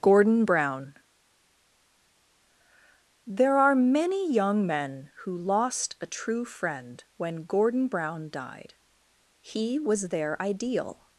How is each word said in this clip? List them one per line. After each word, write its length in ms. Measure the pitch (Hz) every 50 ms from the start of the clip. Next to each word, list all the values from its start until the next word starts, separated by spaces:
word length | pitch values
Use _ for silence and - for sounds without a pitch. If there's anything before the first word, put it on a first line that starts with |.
Gordon 440 | - 202 196 202 208 220 226 233 220
Brown 500 | 190 180 160 147 139 135 135 139 139 143 - _ _ _ _ _ _ _ _ _ _ _ _ _ _ _ _ _ _ _ _ _ _ _ _ _ _ _ _ _ _ _ _ _ _ _ _ _ _ _ _ _ _ _ _ _
There 280 | 240 190 202 254 269 269
are 200 | 277 269 277 277
many 580 | 262 254 254 262 294 330 359 381 392 392 330 262
young 320 | 214 196 202 202 214 202
men 460 | 175 156 147 143 135 135 135 156 - _ - -
who 120 | 190 180
lost 580 | 175 175 190 196 214 233 254 - - - - - _
a 60 | 165
true 360 | - - - - - 226 233 240
friend 600 | - - - 180 170 147 131 123 123 123 - - _ _
when 280 | _ 175 165 170 160 156
Gordon 420 | - - 196 214 233 233 254 262
Brown 440 | 247 - 175 156 156 170 160 156 151
died. 420 | - 143 127 123 - - - - _ _ _ _ _ _ _ _ _ _ _ _ _ _
He 360 | _ - - 220 220 233 254
was 320 | 302 302 220 214 202 196 175
their 340 | - 160 151 151 151 -
ideal. 640 | 190 202 202 196 233 247 247 175 151 92 - _ _ _ _